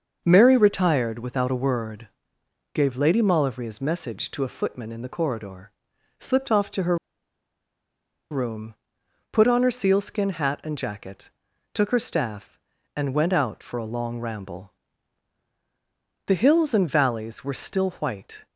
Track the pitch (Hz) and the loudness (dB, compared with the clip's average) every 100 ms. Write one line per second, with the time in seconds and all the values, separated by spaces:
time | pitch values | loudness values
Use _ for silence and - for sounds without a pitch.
0 | _ _ 175 180 254 262 208 - 180 147 | _ _ 6 8 8 8 4 4 2 2
1 | 117 113 120 127 127 123 135 123 110 104 | 0 -2 -2 0 0 0 0 -2 -4 -10
2 | 113 _ _ _ _ _ _ - 143 120 | -16 _ _ _ _ _ _ 0 0 2
3 | 147 214 208 170 139 120 117 104 135 170 | 2 4 2 2 0 -2 -8 -4 -4 -4
4 | 131 101 - - 131 - 208 - 110 113 | -6 -8 -8 -4 -4 -2 -6 -4 -10 -8
5 | 127 - 160 113 98 92 95 _ _ _ | -10 -4 -2 -2 -8 -14 -20 _ _ _
6 | _ _ - 262 262 214 202 - 175 175 | _ _ -2 -2 2 0 2 -4 0 -2
7 | _ _ _ _ _ _ _ _ _ _ | _ _ _ _ _ _ _ _ _ _
8 | _ _ _ 143 120 110 110 - _ _ | _ _ _ -4 -4 -6 -10 -14 _ _
9 | _ _ _ - 233 247 254 - 196 196 | _ _ _ 2 4 4 0 0 0 0
10 | - - 196 175 143 147 156 147 113 104 | 0 -4 -4 -2 -4 -2 -6 -6 -6 -8
11 | 98 98 - _ _ _ _ - 208 240 | -14 -16 -20 _ _ _ _ -2 0 0
12 | - 170 117 104 - _ _ _ _ - | 0 -2 -2 -6 -16 _ _ _ _ -4
13 | 139 135 170 175 120 92 - 120 110 120 | -2 0 2 2 0 -4 -8 -6 -4 -4
14 | 120 117 117 107 95 90 101 _ _ _ | -4 -4 -6 -8 -8 -12 -14 _ _ _
15 | _ _ _ _ _ _ _ _ _ _ | _ _ _ _ _ _ _ _ _ _
16 | _ _ - 190 254 330 311 214 170 151 | _ _ -2 2 4 4 2 0 2 2
17 | 135 113 110 - 135 135 - 190 190 - | 0 -2 -8 -8 -8 -6 -4 -2 -2 -4
18 | 143 101 - - - | -6 -6 -12 -20 -20